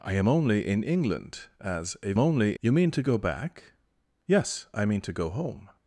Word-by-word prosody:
I 95 - -4
am 95 +1 +2
only 120 -7 +3
in 100 +2 +1
England 170 +5 -2
as 90 0 -5
a 100 -3 -3
only."" 120 -7 +3
You 115 - +2
mean 170 +3 +4
to 145 - -1
go 130 -4 +2
back?"" 90 -9 -6 0.5
Yes, - - +1
I 105 - -1
mean 105 -1 0
to - - -7
go 85 -2 -4
home." - - -7
105 Hz, 195 wpm, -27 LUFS, 95-140 Hz, 0.5 s, mean